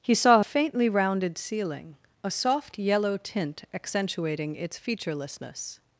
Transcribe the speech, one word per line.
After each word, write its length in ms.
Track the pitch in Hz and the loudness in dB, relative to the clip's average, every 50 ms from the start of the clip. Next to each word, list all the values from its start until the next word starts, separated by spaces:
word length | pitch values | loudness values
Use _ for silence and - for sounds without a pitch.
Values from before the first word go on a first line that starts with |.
He 140 | _ - 233 | _ 4 2
saw 260 | - - 247 240 | 6 8 8 8
a 60 | 214 | 8
faintly 480 | 202 - - 285 302 320 - 247 240 233 | 6 4 2 0 0 2 2 2 2 4
rounded 480 | 202 202 190 190 196 190 185 175 160 - | 4 4 2 4 2 0 0 -2 -4 -6
ceiling, 580 | - - 220 214 202 170 147 135 151 160 147 _ _ _ _ _ | -8 -6 -4 -4 -4 -4 -6 -8 -10 -16 -18 _ _ _ _ _
a 80 | - 196 | -6 -6
soft 480 | - - - 254 269 294 - - - - | -4 0 0 2 0 0 -2 -8 -8 -4
yellow 380 | 196 196 202 208 208 202 202 | 0 2 2 2 2 0 -2
tint 480 | 196 - - - 214 170 147 151 - - _ | -4 -6 -6 -4 -2 -2 -2 -6 -10 -16 _
accentuating 840 | - 180 - - - 202 196 185 - - 165 156 151 156 151 151 151 | -12 -10 -10 -4 -2 -2 -2 -2 -2 -2 -2 -2 -2 -2 -4 -6 -6
its 220 | - 175 165 - - | -6 -8 -8 -10 -8
featurelessness. 1000 | - - 233 190 - 170 151 147 139 143 - - 131 123 135 - - - - _ _ _ _ | -6 -6 -4 -4 -4 -6 -4 -4 -6 -8 -10 -12 -14 -12 -12 -12 -12 -12 -14 _ _ _ _